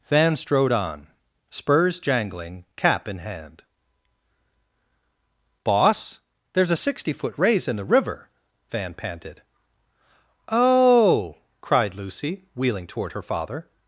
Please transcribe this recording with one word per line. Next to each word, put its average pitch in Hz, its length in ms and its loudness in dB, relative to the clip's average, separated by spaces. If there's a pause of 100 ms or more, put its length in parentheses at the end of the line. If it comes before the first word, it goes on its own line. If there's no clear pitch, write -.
Van 156 300 2
strode 135 360 0
on, 82 360 -2 (420)
spurs 170 500 0
jangling, 90 640 -4 (100)
cap 131 320 0
in 98 120 -8
hand. 80 440 -12 (2000)
"Boss, - 560 2 (340)
there's 185 180 2
a 165 60 2
sixty - 380 -4
foot 113 240 -6
raise 190 320 0
in 113 80 -4
the 101 80 -6
river!" 151 440 0 (400)
Van 95 240 -6
panted. 85 500 -10 (1080)
"Oh!" 240 880 4 (240)
cried 110 340 2
Lucy, 143 500 -8 (100)
wheeling 110 320 -2
toward 95 260 -8
her 98 100 -8
father. 104 460 -6 (180)